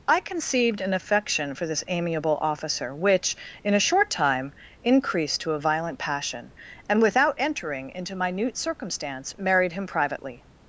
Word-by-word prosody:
I 325 - +6
conceived 255 - 0
an 190 0 0
affection 185 -7 0
for 150 +6 -5
this 160 -2 -2
amiable 165 -4 -1
officer, 150 -2 -2
which, 190 +2 +3 0.3
in 205 0 +2
a 205 - +5
short 380 - +4
time, 140 -2 +1 0.3
increased 185 - +2
to 160 - -2
a 150 - -2
violent 160 +2 -1
passion, 140 - -4 0.3
and 210 +2 +4
without 265 +7 +5
entering 150 - -3
into 185 +1 -8
minute 185 +6 -2
circumstance, 150 - -5
married 185 -2 +3
him 195 +1 -5
privately. 135 -6 -3
180 Hz, 150 wpm, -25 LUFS, 150-210 Hz, 0.3 s, I